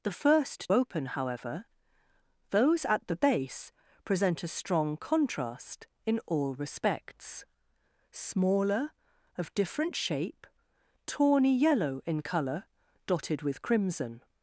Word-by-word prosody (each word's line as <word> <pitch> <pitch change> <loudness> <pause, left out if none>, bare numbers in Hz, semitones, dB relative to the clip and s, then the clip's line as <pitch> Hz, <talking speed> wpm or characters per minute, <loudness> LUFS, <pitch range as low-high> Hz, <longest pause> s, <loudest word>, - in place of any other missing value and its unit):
The 205 - -1
first 290 - +2
open, 190 - +2
however 130 - -5 0.8
those 280 +9 +4
at 215 -4 +1
the 170 - -2
base 230 - 0 0.3
present 190 -4 +1
a 170 - -4
strong 155 -4 -1
contrast 235 - -2 0.2
in 225 +1 +2
all 140 -5 -1
respects 145 +2 -4 0.7
smaller, 200 +7 +1 0.5
of 175 -3 -6
different 295 - -1
shape, - - -3 0.6
tawny 280 -2 +5
yellow 220 - +3
in 155 -2 -2
colour, 150 +2 -2 0.4
dotted 160 -4 -1
with 140 -2 -3
crimson. 165 - -1
185 Hz, 110 wpm, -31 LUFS, -, 0.8 s, tawny